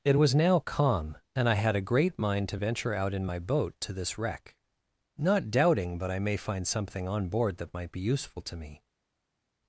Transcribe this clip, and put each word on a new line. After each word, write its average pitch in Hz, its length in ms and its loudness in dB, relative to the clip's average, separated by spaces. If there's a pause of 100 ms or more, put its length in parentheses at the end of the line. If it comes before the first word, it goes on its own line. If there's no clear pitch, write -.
It 139 140 4
was 143 180 4
now 165 260 4
calm, 90 580 0 (180)
and 123 100 2
I 110 100 4
had 104 200 2
a 101 60 2
great 139 360 2
mind 101 300 0
to - 80 -4
venture 107 400 -2
out 98 180 -2
in 95 140 -2
my 90 160 -4
boat 98 400 -2
to - 140 -6
this 92 240 -6
wreck, - 400 -8 (580)
not 151 340 0
doubting 107 480 2
but 92 140 -2
I 95 80 -2
may 104 160 0
find 95 320 -4
something 95 400 -4
on 98 220 -2
board 104 280 0
that - 160 -10
might 87 180 -8
be 90 100 -8
useful 120 400 -2
to - 160 -12
me. 76 240 -14 (880)